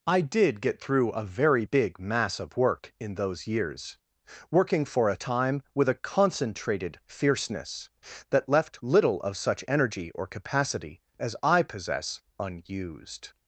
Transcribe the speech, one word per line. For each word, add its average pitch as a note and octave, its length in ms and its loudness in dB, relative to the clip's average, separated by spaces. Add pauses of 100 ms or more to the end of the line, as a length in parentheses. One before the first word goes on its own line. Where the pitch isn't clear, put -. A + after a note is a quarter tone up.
I F3+ 140 4
did D3 400 4
get B2 200 0
through C3 300 2
a A2 120 -4
very A#2 400 4
big A2 380 2
mass G#2 400 0
of F2 180 -8
work A#2+ 440 0
in G#2 140 -8
those G2 340 -4
years, F#2 500 -4 (500)
working E3 360 2
for A#2 240 2
a F#2 80 0
time C3 440 -2 (140)
with C#3 140 4
a B2+ 60 2
concentrated G#2+ 1120 -2
fierceness - 800 -2 (420)
that C3+ 180 2
left D3+ 340 0
little C3 400 2
of G2 140 -4
such - 300 -2
energy A#2 460 -2
or F#2 160 -6
capacity G#2+ 720 -4 (180)
as A#2+ 240 -4
I E3+ 200 4
possess E2 580 -6 (180)
unused. F2+ 920 -10 (160)